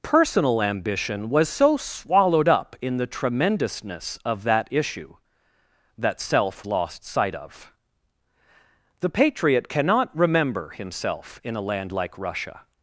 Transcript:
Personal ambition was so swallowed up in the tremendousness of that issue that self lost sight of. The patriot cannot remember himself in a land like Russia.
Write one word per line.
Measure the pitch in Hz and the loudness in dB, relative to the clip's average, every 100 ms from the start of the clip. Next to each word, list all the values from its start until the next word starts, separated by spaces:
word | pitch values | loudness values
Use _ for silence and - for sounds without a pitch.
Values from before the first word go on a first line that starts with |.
Personal | - 311 320 202 143 113 | 4 4 4 2 2 2
ambition | 104 101 90 98 - 104 110 | 2 0 -2 -2 -4 -6 0
was | 143 160 | 2 2
so | - 285 302 | 4 4 4
swallowed | - - 139 185 185 165 151 | -4 -12 2 4 6 4 4
up | 127 - - | 2 0 -8
in | 127 127 | -4 -2
the | 123 | -4
tremendousness | - 131 120 175 214 110 - 107 87 - - | -2 -2 0 0 0 -2 -4 -10 -10 -10 -8
of | 120 107 | -4 -2
that | 113 110 104 | 2 2 2
issue | 139 147 - 73 - _ _ _ _ _ _ _ - | -2 -2 -8 -14 -20 _ _ _ _ _ _ _ -4
that | 110 - | -2 -2
self | - 135 98 - 104 | 0 2 2 -4 -4
lost | 98 85 - | -2 -2 -8
sight | - - 101 | -4 -2 -2
of. | 80 73 - - _ _ _ _ _ _ _ _ _ _ _ _ _ | -4 -14 -20 -20 _ _ _ _ _ _ _ _ _ _ _ _ _
The | 180 | -4
patriot | - 294 - 151 123 - | 2 2 2 2 2 0
cannot | 151 147 233 254 156 | -2 2 0 0 0
remember | 170 165 143 98 76 | 2 2 0 -4 -8
himself | - 95 - 104 80 - - | -10 -10 -6 -4 -6 -10 -14
in | 123 | -8
a | 113 | -6
land | 98 101 95 | -4 -4 -4
like | 95 90 - | -4 -4 -6
Russia. | 92 - - - _ _ | -8 -6 -10 -14 _ _